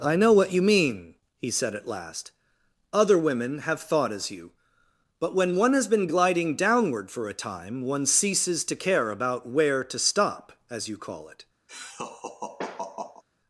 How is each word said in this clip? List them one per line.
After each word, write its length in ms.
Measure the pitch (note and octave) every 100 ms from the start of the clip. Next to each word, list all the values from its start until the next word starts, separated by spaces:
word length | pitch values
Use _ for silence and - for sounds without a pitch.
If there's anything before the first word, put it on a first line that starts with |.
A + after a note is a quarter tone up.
I 120 | C#3
know 180 | E3+ A3
what 180 | G#3 F#3+
you 120 | F3+
mean," 500 | F#3+ G3+ D3+ G2+ E2 - _ _
he 140 | B2+
said 240 | - A#2
at 100 | G2+
last." 460 | B2 G2+ E2 - - _ _ _ _ _ _
Other 260 | G3+ G#3 F#3
women 400 | D#3 B2 A#2+ D3
have 200 | D#3+ D#3
thought 320 | - D#3+ A#2+
as 200 | G2+ -
you, 200 | F#2+ E2+ _ _ _ _ _ _ _
but 160 | E3
when 220 | F#3 F3+ F3+
one 160 | A#3+
has 160 | C#4 G#3
been 180 | G#3+
gliding 500 | F3+ F3+ F3+ E3+ E3
downward 540 | C3+ G3 B3 G3+ A2+ F#2+
for 180 | - G#2+
a 140 | G2+
time 400 | A2+ F2+ F2+ C3
one 240 | B2+ C#3
ceases 580 | C3+ - G3+ F#3 F3+ D#3+
to 100 | -
care 340 | D3 F#3 F3+ A2+
about 400 | G2+ B2+ B2 B2
where 340 | C3 D3 C3+
to 120 | B2+ B2
stop, 560 | - - G3+ E2+ - - _
as 180 | A2+ G#2
you 120 | G2
call 300 | - E2+ D#2
it." 160 | - - _ _ - - - A#2+ - - - - - - - - - - - _ _